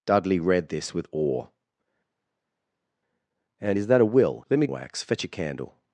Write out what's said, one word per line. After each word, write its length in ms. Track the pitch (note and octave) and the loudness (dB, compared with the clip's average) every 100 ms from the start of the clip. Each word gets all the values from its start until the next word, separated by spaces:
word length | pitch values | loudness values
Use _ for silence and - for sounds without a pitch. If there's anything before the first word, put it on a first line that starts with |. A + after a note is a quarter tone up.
Dudley 340 | - G2+ F#2 F#2 | 2 2 2 0
read 300 | E2+ F2+ D#2+ | 2 0 0
this 240 | D#2 - | -8 -6
with 140 | E2+ D#2+ | -8 -6
awe. 360 | D#2 D2 B1+ A#1 _ _ _ _ _ _ _ _ _ _ _ _ _ _ _ _ _ _ _ _ _ | -2 -2 -2 -8 _ _ _ _ _ _ _ _ _ _ _ _ _ _ _ _ _ _ _ _ _
"And 200 | G2+ G2+ | -2 -2
is 100 | G#2 | 2
that 140 | B2+ | 4
a 40 | |
will?" 360 | A2 B2+ F2+ A#1 _ | 6 4 2 -2 _
let 100 | C#3 | 0
me 80 | D3 | 0
wax; 320 | C2 B1+ - | -4 -10 -14
fetch 220 | - A#2 | -6 -6
a 60 | - | -6
candle!" 500 | - D#2 C2+ B1+ _ _ | -6 -6 -6 -12 _ _